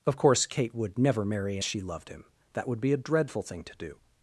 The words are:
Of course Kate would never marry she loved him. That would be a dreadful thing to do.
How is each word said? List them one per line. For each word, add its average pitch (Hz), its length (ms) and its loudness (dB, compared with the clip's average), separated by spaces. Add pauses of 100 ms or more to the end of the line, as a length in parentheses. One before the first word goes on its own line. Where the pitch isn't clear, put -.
Of 139 100 2
course 135 300 6
Kate 120 260 -2
would 110 240 -4
never 123 260 4
marry 101 400 -2
she - 160 -4
loved 87 300 -8
him. - 160 -16 (260)
That - 160 -4
would 113 140 -2
be 135 100 2
a 143 60 4
dreadful 143 440 0
thing 85 220 -10
to - 140 -16
do. 76 200 -12 (240)